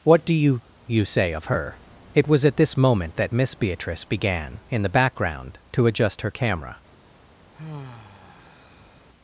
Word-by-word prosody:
"What 160 Hz, +1 st, +6 dB
do 170 Hz, -, +1 dB
you 145 Hz, -6 st, +2 dB, 0.3 s
you 110 Hz, -3 st, +1 dB
say 95 Hz, -3 st, +1 dB
of 80 Hz, 0 st, -9 dB
her?" -, -, -3 dB, 0.4 s
It 145 Hz, -, +5 dB
was 150 Hz, -1 st, +4 dB
at 150 Hz, -, +4 dB
this 155 Hz, -3 st, +3 dB
moment 115 Hz, -11 st, +2 dB
that -, -, -2 dB
Miss 130 Hz, +2 st, +1 dB
Beatrice 95 Hz, -8 st, -4 dB
began, 80 Hz, -9 st, -3 dB
in 110 Hz, -4 st, -1 dB
the 100 Hz, -, -1 dB
background, 90 Hz, -, -1 dB
to 120 Hz, -, +3 dB
adjust 110 Hz, -2 st, 0 dB
her 105 Hz, -, -4 dB
camera. 90 Hz, -, -4 dB
115 Hz, 150 wpm, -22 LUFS, 90-135 Hz, 0.4 s, What